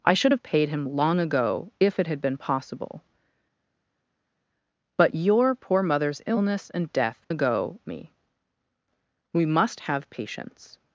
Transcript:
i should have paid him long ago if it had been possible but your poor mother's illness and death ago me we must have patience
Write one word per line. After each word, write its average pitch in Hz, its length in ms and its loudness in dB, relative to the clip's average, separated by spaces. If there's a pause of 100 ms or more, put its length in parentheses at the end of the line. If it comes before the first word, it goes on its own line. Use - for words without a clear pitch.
i 185 120 4
should 269 160 4
have 269 140 2
paid 151 260 0
him 143 260 -4
long 156 240 2
ago 139 600 0
if 196 200 2
it 175 80 0
had 147 140 -6
been 135 160 -2
possible - 640 -6 (1900)
but 170 160 4
your 214 400 2
poor 190 280 0
mother's 147 440 0
illness 202 440 -2
and 165 220 -4
death 117 360 -2
ago 131 580 -2
me 82 260 -12 (1200)
we 170 140 2
must 160 360 0
have 139 280 -6
patience - 680 -14 (140)